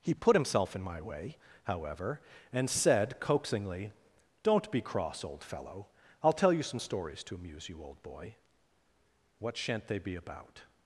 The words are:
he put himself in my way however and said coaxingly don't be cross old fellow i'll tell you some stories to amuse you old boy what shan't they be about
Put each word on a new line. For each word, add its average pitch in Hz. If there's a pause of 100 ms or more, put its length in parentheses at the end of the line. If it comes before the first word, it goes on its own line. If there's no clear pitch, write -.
he 165
put 208
himself 120
in 95
my 87
way 85 (280)
however 87 (300)
and 127
said 113
coaxingly 104 (520)
don't 214
be 120
cross 85
old 76
fellow 76 (340)
i'll 156
tell 185
you 160
some -
stories 90
to -
amuse 82
you 80
old 71
boy 73 (1040)
what 113
shan't 113
they 101
be 90
about - (240)